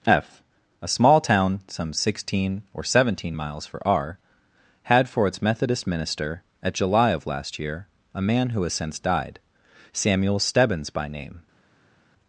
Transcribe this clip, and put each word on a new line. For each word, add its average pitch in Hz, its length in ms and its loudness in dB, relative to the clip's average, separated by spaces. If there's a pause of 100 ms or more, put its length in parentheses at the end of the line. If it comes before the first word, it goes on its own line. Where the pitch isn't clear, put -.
F, - 360 2 (400)
a 87 60 -8
small 143 340 4
town, 95 460 2
some 80 260 -8
sixteen 98 680 -4 (100)
or - 100 -10
seventeen 101 540 0
miles 76 300 -8
for - 200 -12
R, 85 320 0 (680)
had 127 260 4
for 107 180 2
its - 140 -4
Methodist 120 440 0
minister, 80 560 -4 (220)
at 95 100 -2
July 107 380 2
of 78 140 -4
last 69 340 -6
year, 78 280 -8 (260)
a 95 80 -6
man 120 280 0
who 110 140 -2
has 80 100 -4
since 78 240 -6
died, 80 420 -2 (520)
Samuel 98 480 0
Stebbins 101 500 0
by 76 180 -6
name. 73 340 -12 (880)